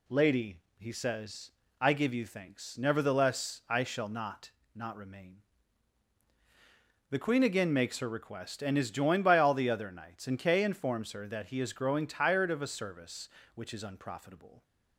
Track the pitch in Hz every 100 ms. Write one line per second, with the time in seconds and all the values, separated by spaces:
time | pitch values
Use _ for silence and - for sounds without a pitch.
0 | _ 127 156 127 110 85 _ _ 113 113
1 | 123 113 104 - - _ _ _ 131 143
2 | 143 120 107 107 92 - - - 135 147
3 | 143 135 131 117 - - - 117 127 -
4 | 107 113 107 92 - _ _ 107 113 104
5 | 98 98 92 98 _ _ _ _ _ _
6 | _ _ _ _ _ _ - _ _ _
7 | _ 139 - 247 254 185 175 139 123 -
8 | 123 110 - 95 90 - 139 143 120 98
9 | 143 185 190 170 143 135 123 110 104 87
10 | 80 87 - 127 170 180 208 185 135 117
11 | 107 104 104 107 101 131 123 - 131 147
12 | 151 - 147 190 185 156 139 - 104 87
13 | 85 - - - - - 117 110 104 95
14 | - 87 - 92 - - _ _ _